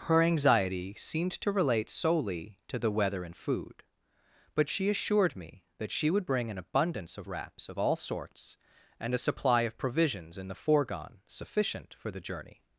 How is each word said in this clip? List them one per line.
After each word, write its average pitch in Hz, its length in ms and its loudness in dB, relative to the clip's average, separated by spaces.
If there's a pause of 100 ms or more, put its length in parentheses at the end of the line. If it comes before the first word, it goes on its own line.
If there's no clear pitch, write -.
Her 160 180 6
anxiety 104 720 4
seemed 170 380 -2
to - 180 -2
relate 135 360 2
solely 110 680 -2 (120)
to - 100 -4
the 110 100 2
weather 98 340 2
and 85 120 -8
food, - 480 -4 (720)
but 151 120 2
she 190 220 0
assured 208 460 2
me 90 280 -14 (140)
that 107 140 -4
she - 180 0
would 185 160 2
bring 123 240 0
an 101 80 -4
abundance 131 640 -2
of 98 100 -10
wraps - 400 -8
of 90 100 -8
all 117 200 2
sorts, - 580 -6 (420)
and 123 160 -2
a 123 120 2
supply 123 360 2
of 117 140 -2
provisions 117 600 -2
in 95 100 -6
the 95 60 -6
fourgon 104 720 0
sufficient - 680 -4
for - 160 -8
the 92 120 -8
journey. - 400 -10 (160)